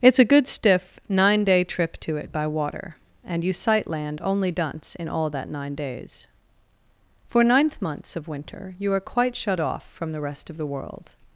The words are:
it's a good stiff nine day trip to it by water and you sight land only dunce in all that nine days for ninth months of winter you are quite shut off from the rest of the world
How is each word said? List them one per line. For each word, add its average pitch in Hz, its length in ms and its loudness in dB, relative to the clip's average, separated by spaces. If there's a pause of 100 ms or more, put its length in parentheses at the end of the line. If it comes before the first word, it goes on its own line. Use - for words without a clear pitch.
it's 254 160 10
a 254 80 8
good 277 220 6
stiff - 600 2
nine 202 360 4
day 185 200 4
trip 165 360 -2
to 156 180 -4
it 156 140 -8
by 156 160 -2
water 151 500 -4 (260)
and 170 200 -2
you 185 100 0
sight 214 340 0
land 151 360 -4
only 196 280 0
dunce 160 440 -4
in 170 120 -8
all 156 220 -2
that 147 180 -4
nine 143 280 -6
days 139 500 -10 (1040)
for 240 140 2
ninth 269 360 2
months - 360 -6
of 151 120 -6
winter 156 520 -10
you 196 140 -2
are 190 60 0
quite 247 360 -2
shut 185 240 -2
off 147 320 -2
from 160 200 -6
the 156 80 -6
rest 143 300 -8
of 160 80 -10
the 160 80 -4
world - 460 -8 (240)